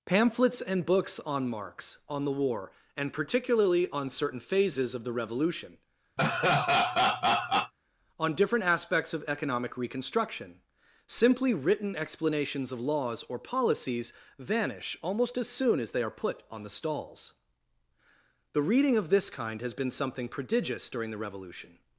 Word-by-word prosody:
Pamphlets 240 +5 +4
and 185 -3 -3
books 185 +2 +3
on 140 -4 -3
Marx, 105 -6 -5
on 145 -1 -4
the 140 - -1
war, 135 -3 -3 0.3
and 140 -1 -4
particularly 200 - +2
on 140 -2 -4
certain 130 0 -1
phases 135 -6 +1
of 120 - -8
the 120 - -6
revolution, 120 +8 -3 2.4
on 160 -1 -1
different 200 +3 +2
aspects 170 -1 +2
of 160 -2 -6
economic 140 -5 -4
reconstruction, 130 - -4 0.5
simply 250 +2 +6
written 200 - -1
explanations 150 -4 -2
of 130 -2 -7
laws 125 -4 -2
or 125 - -9
policies 130 - +1 0.3
vanish 210 - -2
almost 235 +8 -2
as 245 -2 +2
soon 245 - +4
as 115 - -4
they - - -1
are 110 - -5
put - - -6
on 110 -1 -12
the 105 - -11
stalls. 155 +8 -3 1.2
The 150 - +1
reading 250 - +3
of 205 -7 -1
this 200 +2 +7
kind 110 -1 -6
has 125 -1 -6
been 135 -2 -3
something 130 -2 -1
prodigious 215 - -1
during 115 -3 -6
the 110 - -9
revolution. 100 -4 -11
150 Hz, 140 wpm, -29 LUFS, 125-200 Hz, 2.4 s, this